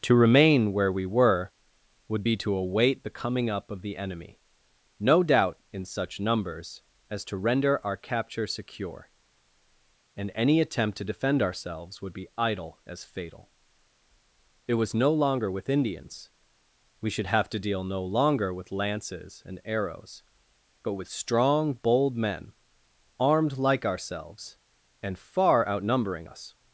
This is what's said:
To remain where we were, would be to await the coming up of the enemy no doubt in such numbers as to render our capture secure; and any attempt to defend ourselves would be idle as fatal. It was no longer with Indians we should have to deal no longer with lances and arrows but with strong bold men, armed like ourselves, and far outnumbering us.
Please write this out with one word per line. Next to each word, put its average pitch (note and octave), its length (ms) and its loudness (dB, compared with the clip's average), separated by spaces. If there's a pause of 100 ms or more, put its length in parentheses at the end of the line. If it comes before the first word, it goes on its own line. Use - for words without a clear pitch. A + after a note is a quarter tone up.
To B2+ 120 6
remain A#2+ 580 6
where G2 180 4
we F#2 140 -2
were, G2 460 2 (560)
would G#2+ 160 -2
be A2+ 160 0
to G2+ 180 -2
await G2 480 0
the G#2+ 60 -8
coming B2 400 -2
up G2+ 200 -6
of G2 120 -10
the G2+ 160 -8
enemy F2+ 420 -8 (640)
no D3 220 4
doubt A#2 340 2 (140)
in F#2 140 -8
such - 340 -8
numbers G2 640 -4 (280)
as G#2 140 -8
to - 140 -8
render C3 480 0
our G2 120 -2
capture A2+ 500 -4
secure; E2+ 640 -10 (1040)
and G2+ 200 -6
any C#3+ 260 4
attempt A2+ 360 -2
to G#2 60 -8
defend C3 400 0
ourselves F2 580 -6
would F#2+ 120 -10
be F#2 240 -12
idle G2 500 -4
as - 160 -12
fatal. - 460 -12 (1200)
It A#2+ 60 2
was A2+ 200 -2
no B2+ 160 4
longer C3+ 400 0
with F#2+ 180 -6
Indians A2+ 600 -2 (720)
we A2 80 -2
should G#2 180 -4
have G#2+ 220 2
to A2 100 -4
deal G2 240 -2
no F#2+ 180 -4
longer G#2+ 520 0
with F2+ 180 -10
lances G2+ 760 -6
and F#2 200 -12
arrows G#2 580 -6 (580)
but G#2+ 120 -2
with F#2+ 160 -8
strong C#3+ 640 2
bold B2 420 2
men, G2+ 380 -4 (680)
armed D3 380 2
like C3+ 280 2
ourselves, F2 680 -6 (460)
and G2 160 -6
far D#3 500 4
outnumbering G2+ 600 0
us. - 300 -20 (200)